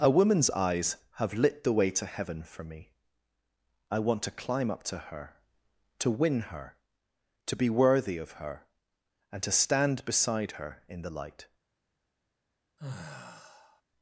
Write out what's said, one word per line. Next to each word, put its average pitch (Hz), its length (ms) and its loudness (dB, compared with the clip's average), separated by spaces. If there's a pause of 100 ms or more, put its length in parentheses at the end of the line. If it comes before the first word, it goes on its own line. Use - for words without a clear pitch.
A 139 60 8
woman's 180 400 6
eyes 90 480 0 (200)
have 104 180 -2
lit 127 280 2
the 123 80 2
way 104 200 4
to 98 160 -4
heaven 85 340 -6
for - 220 -14
me. 80 260 -14 (1000)
I 107 80 0
want 110 240 2
to - 80 -6
climb 123 400 -2
up - 140 -6
to 95 120 -6
her, 76 380 -14 (640)
to - 100 2
win 131 300 0 (100)
her, 69 280 -14 (680)
to - 100 -4
be 123 140 2
worthy 123 480 4
of 80 260 -10
her, 73 220 -10 (680)
and 101 120 -6
to 101 80 -2
stand 139 520 2
beside 110 500 -2
her 73 360 -12
in 87 140 -12
the 87 80 -8
light." 73 380 -12 (2500)